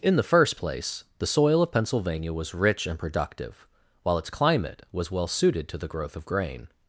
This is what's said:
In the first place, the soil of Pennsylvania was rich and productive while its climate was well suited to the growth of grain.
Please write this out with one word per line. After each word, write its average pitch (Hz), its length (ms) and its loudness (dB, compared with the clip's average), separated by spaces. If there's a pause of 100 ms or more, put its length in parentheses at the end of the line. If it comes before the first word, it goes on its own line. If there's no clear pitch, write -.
In 185 140 4
the 120 80 4
first - 340 4
place, - 480 -6 (140)
the 92 80 -2
soil 151 360 4
of 170 100 0
Pennsylvania 90 600 0
was 80 220 -6
rich 101 320 2
and 87 120 -4
productive - 680 -6 (360)
while 87 160 2
its - 120 -6
climate 139 520 0 (120)
was 90 180 -4
well 87 160 -2
suited 113 400 0
to - 100 -10
the 82 100 -6
growth 78 280 -6
of 76 80 -10
grain. 69 460 -4 (200)